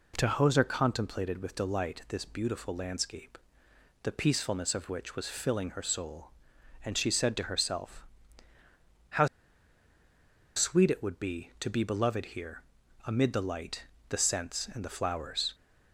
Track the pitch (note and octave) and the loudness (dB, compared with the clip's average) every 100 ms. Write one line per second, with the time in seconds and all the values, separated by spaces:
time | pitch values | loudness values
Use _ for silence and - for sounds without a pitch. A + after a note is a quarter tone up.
0 | _ - A#2+ - C#3+ C3 B2 - C3 - | _ 0 0 6 6 6 4 4 2 2
1 | G#2 - F#2 F#2 F#2+ - G2 G2 F2 - | -2 -2 -2 -2 -4 -2 0 2 0 -4
2 | - G2 - - A2+ G#2 - F2+ F#2 F#2 | -6 -6 -6 -2 -2 -2 -4 -4 -4 -4
3 | - E2 - - _ _ - - - _ | -4 -6 -14 -20 _ _ -20 -20 -20 _
4 | - - D#3 C3+ - F#2+ F2 G2 - F2+ | -4 2 2 2 0 -2 -2 -4 -4 -6
5 | - - - - C#3 A2 F2+ F#2+ - - | -6 -8 -8 -4 -2 0 -2 -4 -4 -4
6 | D#2+ D#2 - - - - - - A2 G2+ | -4 -10 -16 -20 -20 -20 -20 -10 -4 0
7 | A#2 - A#2+ G#2+ F#2 F#2 - F2+ F#2+ - | 0 2 2 0 -2 -2 0 -2 -6 -14
8 | - - - - - - - - _ _ | -18 -20 -20 -20 -20 -20 -20 -20 _ _
9 | _ - D3+ _ _ _ _ _ _ _ | _ 2 2 _ _ _ _ _ _ _
10 | _ _ - _ - - - F3 F#3 C#3 | _ _ -20 _ -8 0 4 8 8 6
11 | G#2 F2+ G2 E2+ - - A#2+ A2 G#2+ G2+ | -2 -2 -4 -4 -8 -6 -2 0 2 2
12 | A#2 A2 - F2+ E2 - - _ _ - | 2 0 -6 -10 -10 -12 -20 _ _ -12
13 | - A2+ C3 A2+ F#2+ E2+ E2+ - - - | -2 2 4 2 -2 -4 -6 -10 -12 -20
14 | - G2+ - F#2+ E2+ - - B2 F2+ - | -6 0 2 0 -4 -8 -6 -8 -8 -2
15 | F#2 F2 D2+ - - - _ _ _ | -2 -2 -4 -4 -4 -6 _ _ _